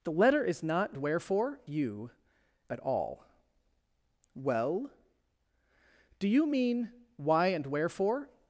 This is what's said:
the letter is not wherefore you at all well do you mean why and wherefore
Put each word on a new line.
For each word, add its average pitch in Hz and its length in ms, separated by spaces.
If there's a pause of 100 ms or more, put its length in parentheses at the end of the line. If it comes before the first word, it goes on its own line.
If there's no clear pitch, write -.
the 170 80
letter 254 320
is 175 200
not 160 340
wherefore 190 720
you 120 420 (600)
at 120 100
all 95 460 (1080)
well 135 580 (1300)
do 202 80
you 277 180
mean 247 460 (260)
why 160 300
and 160 180
wherefore 190 640 (200)